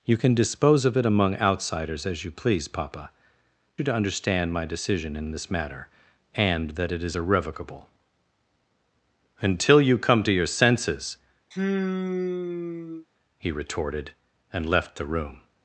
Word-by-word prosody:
"You 115 -1 +3
can 125 +2 +4
dispose 120 +5 +4
of 130 -1 +3
it 130 - +3
among 100 -3 +3
outsiders 80 -6 -1
as 90 -5 -5
you - - -8
please, - - -1
papa, - - -9 0.7
you - - -2
to - - 0
understand 95 -4 0
my 85 -1 -3
decision 80 -1 -3
in 75 0 -7
this 80 +5 -8
matter, 75 -8 -6 0.4
and 85 -7 +1
that 90 +2 -4
it 85 -1 -4
is 85 +1 -4
irrevocable." 90 +2 -2 1.5
"Until 100 +10 +6
you 130 -3 +5
come 115 -4 +4
to 105 - +3
your 90 -3 +2
senses!" 120 +5 +2 2.2
he - - -4
retorted, 75 -2 -6 0.4
and 80 -1 -4
left 90 -1 +1
the - - -6
room. 75 -3 -6
90 Hz, 140 wpm, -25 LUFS, 80-110 Hz, 2.2 s, Until